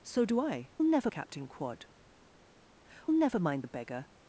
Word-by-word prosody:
'So 240 -1 +2
do 235 +1 +3
I,' 135 - -2
never 300 -7 +5
Captain 140 -4 -9
Quod. 130 - -8 1.2
'Never 300 -7 +5
mind 140 -7 0
the 130 - -10
beggar! 125 +2 -8
175 Hz, 140 wpm, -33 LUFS, -, 1.2 s, never